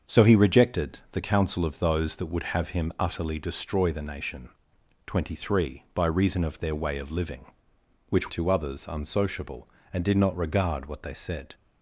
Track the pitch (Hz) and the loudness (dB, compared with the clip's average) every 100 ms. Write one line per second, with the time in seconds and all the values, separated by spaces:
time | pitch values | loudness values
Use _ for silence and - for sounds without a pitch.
0 | - - 110 110 101 120 120 - 73 - | 4 6 10 10 8 6 6 2 -6 -8
1 | _ 92 - 104 95 - 82 - 85 80 | _ -8 0 2 2 0 -2 0 0 2
2 | 80 - 82 85 - 90 80 90 80 - | 0 -4 -6 -6 -4 -4 -4 -4 -4 -2
3 | 90 - 80 78 85 - - 98 90 78 | -4 -4 -6 -4 -6 -8 -4 0 0 -2
4 | 73 71 - - 62 _ _ _ _ _ | -8 -8 -10 -12 -16 _ _ _ _ _
5 | - 95 78 73 - 101 73 65 _ - | -4 -4 -2 -8 -2 0 0 -6 _ -2
6 | 85 82 98 92 80 - 80 78 76 71 | 0 2 2 2 -2 -4 -6 -4 -4 -6
7 | 69 82 87 65 - _ _ _ _ _ | -6 -6 -6 -8 -16 _ _ _ _ _
8 | _ 95 - - 85 95 73 69 - 80 | _ -2 -2 -4 0 0 -2 -8 -6 -6
9 | 73 104 101 - 76 62 - _ _ 92 | -2 0 0 -4 -10 -12 -16 _ _ -4
10 | 87 98 98 85 82 98 90 71 69 71 | 2 2 2 0 -2 0 0 -4 -6 -10
11 | 73 69 - 78 69 - _ _ | -8 -8 -6 -8 -10 -20 _ _